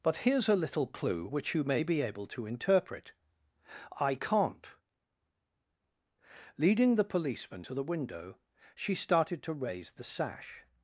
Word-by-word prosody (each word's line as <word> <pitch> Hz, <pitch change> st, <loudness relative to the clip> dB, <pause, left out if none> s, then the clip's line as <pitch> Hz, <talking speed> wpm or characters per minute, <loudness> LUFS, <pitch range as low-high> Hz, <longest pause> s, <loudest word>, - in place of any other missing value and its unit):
"But 160 Hz, 0 st, +2 dB
here's 250 Hz, 0 st, +3 dB
a 210 Hz, -, +8 dB
little 155 Hz, -6 st, -1 dB
clue 85 Hz, -5 st, -3 dB
which 145 Hz, +3 st, -3 dB
you 155 Hz, -3 st, +2 dB
may 140 Hz, +2 st, +2 dB
be 165 Hz, -3 st, +1 dB
able 100 Hz, -4 st, -4 dB
to 120 Hz, -3 st, -7 dB
interpret. 175 Hz, -, +1 dB, 0.8 s
I -, -, 0 dB
can't." -, -, 0 dB, 1.9 s
Leading 220 Hz, -, +6 dB
the 210 Hz, -2 st, +4 dB
policeman 140 Hz, -, -4 dB
to 130 Hz, -, -9 dB
the 135 Hz, -, -1 dB
window, 130 Hz, -, -6 dB, 0.4 s
she 195 Hz, -, -2 dB
started 170 Hz, -2 st, +2 dB
to 160 Hz, -, -4 dB
raise 105 Hz, -, -6 dB
the -, -, -14 dB
sash. -, -, -7 dB
155 Hz, 145 wpm, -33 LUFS, 125-180 Hz, 1.9 s, a